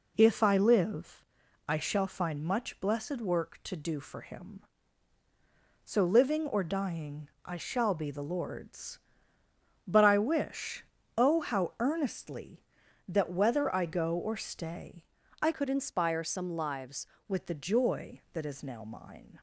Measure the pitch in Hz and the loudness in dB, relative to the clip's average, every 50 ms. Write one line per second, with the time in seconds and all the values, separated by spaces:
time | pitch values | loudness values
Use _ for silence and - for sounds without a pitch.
0 | _ _ _ - 220 226 - - 220 202 202 190 196 226 240 208 165 220 202 180 | _ _ _ 6 6 6 8 4 4 4 6 6 6 6 6 6 4 0 -2 -8
1 | 170 - - - _ _ _ _ _ _ _ _ _ - 156 151 - - - 202 | -8 -12 -18 -20 _ _ _ _ _ _ _ _ _ -2 -2 -2 -2 -2 0 0
2 | 196 190 - - 180 165 151 143 151 165 190 240 - - - _ - 196 220 226 | 0 0 -2 -2 -2 -2 -2 -4 -2 0 -2 -2 -2 -6 -10 _ 0 0 0 0
3 | - - 294 240 226 190 175 170 165 - - - _ - 185 156 147 170 156 143 | -2 -6 -6 -4 0 0 0 0 0 -2 -10 -16 _ -8 -8 -6 -4 -4 -4 -4
4 | 139 - - 127 - - - - 175 180 - 190 - _ _ _ _ _ _ _ | -6 -8 -12 -12 -10 -12 -14 -12 -12 -14 -14 -16 -18 _ _ _ _ _ _ _
5 | _ _ _ _ _ _ _ _ _ _ _ _ _ _ _ _ _ - - 214 | _ _ _ _ _ _ _ _ _ _ _ _ _ _ _ _ _ -2 0 2
6 | 185 175 190 233 269 254 302 311 320 294 - 208 180 156 196 196 196 190 170 165 | 2 6 6 6 6 6 2 -2 -2 0 -2 -2 -2 0 -2 -2 -2 -4 -4 -6
7 | 151 147 143 151 151 - _ _ _ - 175 170 - - - 254 240 214 180 151 | -6 -8 -8 -10 -12 -14 _ _ _ -10 -8 -8 -8 -6 -2 0 0 0 0 0
8 | 156 147 139 147 143 147 180 180 147 139 135 - - - - - - - - - | -2 -4 -4 -6 -6 -4 -4 -4 -4 -4 -6 -10 -12 -14 -16 -14 -14 -14 -14 -16
9 | _ _ _ _ _ _ _ _ _ _ _ _ _ _ _ _ _ 196 170 214 | _ _ _ _ _ _ _ _ _ _ _ _ _ _ _ _ _ 4 6 8
10 | 208 208 202 202 214 254 330 285 160 - - - - - - - - _ _ _ | 8 8 6 4 2 2 0 0 0 -2 -6 -10 -10 -10 -10 -12 -14 _ _ _
11 | _ _ _ - 247 277 320 330 - - 240 196 180 - - - 233 269 320 339 | _ _ _ 4 4 4 4 2 0 0 0 0 0 -2 -2 -2 -2 0 0 0
12 | 302 220 - - - - 139 117 82 - - - _ _ _ _ _ _ _ _ | -2 -2 -4 -8 -12 -10 -10 -10 -10 -12 -16 -20 _ _ _ _ _ _ _ _
13 | _ - 165 202 180 - 185 175 202 226 240 294 285 - - 277 180 160 156 180 | _ 0 0 0 0 2 2 2 2 4 4 2 0 0 0 0 -2 0 0 0
14 | 160 165 170 175 - 214 220 208 - - - - 165 160 165 165 156 - - 165 | 0 0 0 -2 -2 -4 -4 -4 -8 -12 -10 -10 -8 -8 -8 -10 -12 -14 -16 -18
15 | _ _ _ _ _ _ - - - 320 320 - 285 262 269 277 - - _ 185 | _ _ _ _ _ _ -6 0 0 0 0 0 -2 0 0 -2 -2 -2 _ 0
16 | 170 165 165 160 160 - - 190 180 180 170 165 156 151 143 135 131 127 147 - | 0 2 0 -2 -2 -4 -6 -6 -4 -4 -4 -2 -2 -2 -4 -6 -8 -10 -10 -12
17 | - _ _ _ _ - 196 180 - - 165 143 - 170 202 247 262 208 147 139 | -12 _ _ _ _ -4 -4 -4 -2 -4 -8 -6 -2 2 2 4 4 2 0 -2
18 | - - - - _ _ _ 165 151 151 135 - - 135 123 110 110 110 110 - | -6 -12 -14 -18 _ _ _ -6 -6 -6 -8 -8 -8 -10 -8 -8 -10 -10 -12 -12
19 | - - 85 65 57 62 - - | -14 -16 -18 -18 -18 -20 -20 -20